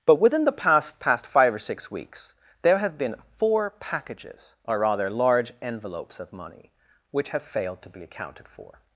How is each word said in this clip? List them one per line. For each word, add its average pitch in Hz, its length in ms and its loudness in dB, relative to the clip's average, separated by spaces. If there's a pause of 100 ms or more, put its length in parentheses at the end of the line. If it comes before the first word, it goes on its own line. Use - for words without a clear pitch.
But 160 100 8
within 233 300 4
the - 60 4
past 160 480 0
past 127 280 0
five 127 260 4
or 104 60 -8
six - 320 -10
weeks - 420 -14 (300)
there 185 160 4
have 190 180 -6
been 127 180 -4 (220)
four 214 420 0
packages - 760 -12 (100)
or, 110 140 -2
rather, 104 320 0
large 120 500 2
envelopes 107 580 -10
of 90 140 -14
money 85 380 -16 (400)
which 139 180 -4
have 147 140 -6
failed 92 380 -6
to - 80 -20
be 90 140 -18
accounted 78 440 -16
for. - 340 -20 (140)